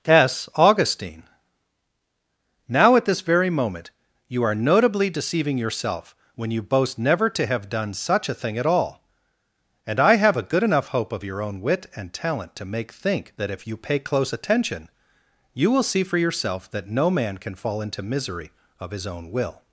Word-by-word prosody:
S. 145 -6 +6
Augustine. 130 - +4 1.4
Now 215 - +7
at 240 - +4
this 195 -2 +1
very 180 +1 +3
moment 110 - -3 0.4
you 125 0 -3
are 110 -2 +1
notably 200 - +3
deceiving 145 -3 -2
yourself 110 -2 -4 0.2
when 115 -1 -5
you 115 -1 -3
boast 130 +2 0
never 170 - +3
to 155 - -1
have 115 -6 -3
done 110 -2 -4
such - - 0
a - - -2
thing 115 -1 -6
at 125 - -1
all; 175 +2 0 0.8
and - - -5
I 220 - +8
have 215 -2 +4
a - - -4
good 170 +6 +2
enough 225 -3 +2
hope 125 -5 -2
of - - -7
your 100 +1 -6
own 100 -2 -7
wit 180 - -1
and 95 -4 -11
talent 160 - -5
to 105 -5 -11
make 110 +3 -7
think 195 -2 -3
that 100 -1 -5
if 100 +4 -10
you 110 -1 -7
pay 145 +5 -2
close 135 -1 -1
attention 210 - -1 0.6
you 155 +10 +2
will 265 +1 +3
see 190 -3 +1
for 180 -1 -2
yourself 120 - -2
that 105 -2 -7
no 135 - +1
man 110 - -1
can 95 0 -11
fall 105 +1 -5
into 105 -1 -7
misery 100 - -6 0.3
of - - -11
his 100 -3 -7
own 85 +1 -10
will. 125 -2 -4
125 Hz, 190 wpm, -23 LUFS, 105-175 Hz, 1.4 s, I